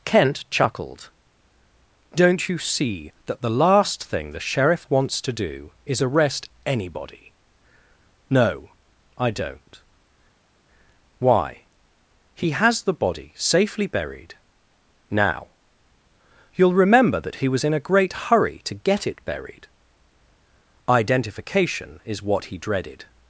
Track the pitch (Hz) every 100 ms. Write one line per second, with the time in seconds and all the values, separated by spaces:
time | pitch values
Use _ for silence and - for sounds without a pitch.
0 | - 220 139 147 - - - - 69 -
1 | - _ _ _ _ _ _ _ _ _
2 | _ 151 180 180 - 170 - - 135 90
3 | 76 _ - - 117 117 170 202 190 -
4 | - 90 76 76 - - 139 170 - 135
5 | 135 - - 110 90 69 - _ - 120
6 | 131 147 147 - - _ - 127 90 78
7 | 69 - - _ _ _ _ _ _ _
8 | _ _ _ 131 110 71 71 _ _ _
9 | _ - 123 104 78 65 _ - _ _
10 | _ _ _ _ _ _ _ _ _ _
11 | _ _ 127 107 69 62 _ _ _ _
12 | _ _ _ - 170 135 226 226 - 156
13 | 98 82 71 - - 165 208 - 202 101
14 | 73 67 - - _ _ _ _ _ _
15 | _ 104 101 64 - _ _ _ _ _
16 | _ _ _ _ _ - 185 180 190 240
17 | 233 90 90 - 135 127 151 156 143 190
18 | 190 - - 233 98 69 - 101 - 202
19 | - - - 69 - - - _ _ _
20 | _ _ _ _ _ _ _ _ - 123
21 | 107 127 107 104 - 196 185 - - 76
22 | - 98 101 98 - 90 - 98 85 64
23 | - _